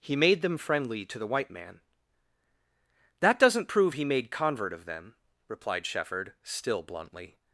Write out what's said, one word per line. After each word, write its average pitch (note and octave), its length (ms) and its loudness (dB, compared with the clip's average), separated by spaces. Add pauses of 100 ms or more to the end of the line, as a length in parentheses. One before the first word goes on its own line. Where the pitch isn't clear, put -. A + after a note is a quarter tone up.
He C#3+ 140 -2
made E3 260 6
them F3 160 0
friendly B2 480 -2
to - 140 -12
the G#2+ 80 -6
white C3+ 240 -2
man." F2 300 -16 (1400)
"That A3 200 4
doesn't A#3+ 280 6
prove F#3+ 260 4
he D3 120 -4
made C3+ 280 0
convert B2 400 -2
of E2+ 140 -14
them," E2+ 300 -12 (300)
replied F#2+ 400 -6
Shefford, F#2 460 -4 (100)
still - 400 -4
bluntly. E2 540 -14 (180)